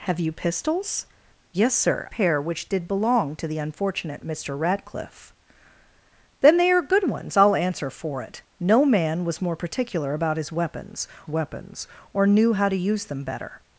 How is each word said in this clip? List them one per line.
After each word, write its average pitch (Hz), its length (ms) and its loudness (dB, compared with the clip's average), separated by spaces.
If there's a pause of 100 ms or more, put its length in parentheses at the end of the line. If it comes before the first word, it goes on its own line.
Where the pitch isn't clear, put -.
Have 170 140 0
you 160 120 0
pistols?" - 720 -4 (480)
"Yes, 226 220 2
sir; - 360 0
pair 165 300 2
which 160 260 -6
did 175 200 -2
belong 196 480 0
to 165 100 -6
the 156 140 -4
unfortunate 156 640 -4
Mister 151 340 -6
Ratcliffe." - 760 -4 (1080)
"Then 330 180 8
they 349 140 4
are 359 100 4
good 349 260 0
ones, 156 300 -2
I'll 202 160 6
answer 160 380 -2
for 139 280 -6
it; - 220 -12 (160)
no 214 260 4
man 175 400 2
was 170 160 -2
more 175 160 -2
particular 165 580 -4
about 156 240 -2
his 151 140 -6
weapons - 540 -6 (220)
weapons, - 580 -6 (260)
or 196 140 4
knew 214 280 6
how 196 140 2
to 190 60 0
use 196 300 -2
them 139 180 -6
better. 123 380 -8 (180)